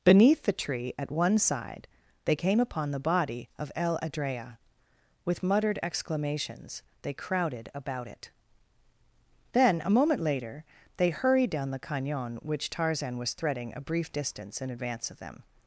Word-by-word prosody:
Beneath 215 - +9
the 205 - +2
tree 125 -6 -3
at 140 -1 -6
one 175 +7 +4
side 215 - +2 0.4
they - - +4
came 190 +8 +2
upon 155 -12 0
the 140 - -3
body 150 -6 0
of 150 -1 -6
el 170 -1 0
adrea. 135 -7 -5 0.7
With 175 +1 -1
muttered 210 +2 +2
exclamations 155 -4 -3 0.2
they - - -4
crowded 160 -8 -3
about 130 -3 -6
it. - - -14 1.2
Then, 240 -10 +5
a 190 - -3
moment 275 - +5
later, 145 -1 -3 0.3
they 180 -1 +4
hurried 260 +6 +3
down 135 -4 -3
the 135 - -5
cañon 135 -5 -4
which 150 -1 -3
Tarzan 160 -7 -1
was 120 0 -1
threading 125 -7 -3
a - - -9
brief 165 +2 -3
distance 130 -6 -4
in 130 - -4
advance 120 -1 -4
of - - -18
them. - - -13
150 Hz, 155 wpm, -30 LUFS, 130-180 Hz, 1.2 s, Beneath